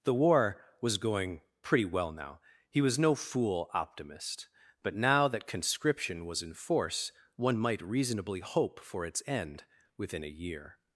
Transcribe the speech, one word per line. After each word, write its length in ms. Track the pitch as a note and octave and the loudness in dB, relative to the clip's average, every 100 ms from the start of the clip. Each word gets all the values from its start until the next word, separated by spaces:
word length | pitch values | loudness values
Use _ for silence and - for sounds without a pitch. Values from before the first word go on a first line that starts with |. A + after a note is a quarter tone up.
The 100 | - | 2
war 520 | B2 D#3+ D#3 G#2+ G2+ - _ | 4 6 6 4 -2 -16 _
was 160 | A#2 G2+ | -2 0
going 440 | A2+ G#2 F#2 E2+ _ _ | 0 0 -2 -6 _ _
pretty 240 | - C#3 | 2 2
well 260 | G2 F2+ E2 | 4 0 -2
now; 300 | D#2 C#2+ - _ _ _ | -4 -10 -12 _ _ _
he 120 | C#3+ | 2
was 160 | C#3 A#2+ | 2 4
no 180 | D#3+ | 4
fool 540 | C#3+ - B2+ A2 F2+ E2 | 4 0 0 2 2 0
optimist, 720 | F2 D#2+ - D2 D2+ - - - _ - _ | -2 -2 -8 -14 -12 -12 -12 -16 _ -20 _
but 140 | G2+ | -6
now 320 | G2 B2 C#3+ C#3+ | 0 2 4 4
that 180 | A2+ - | 0 -6
conscription 800 | G2 - - D3+ C#3+ - E2+ | -4 -4 0 0 0 -4 -6
was 160 | E2+ E2 | -6 -6
in 120 | E2 | -8
force, 580 | D#2+ - D#3+ D#2+ - - _ _ | -12 0 0 0 -4 -8 _ _
one 220 | - B2+ A2+ | -2 0 2
might 240 | A#2 G#2+ | 0 0
reasonably 580 | F2 B2 B2 G#2+ F#2 F#2+ | -2 -2 0 -2 -2 -6
hope 400 | - F3 B2 - | -2 0 0 -4
for 260 | - F#2+ | -10 -6
its 160 | E2+ - - | -4 -6 -4
end 360 | C3+ D#2+ D2 - _ _ - | -4 -4 -10 -18 _ _ -10
within 260 | G2+ E2 | -6 -6
a 40 | D2+ | -8
year. 500 | D2+ F2 D#2 C#2+ - _ | -8 -8 -8 -12 -20 _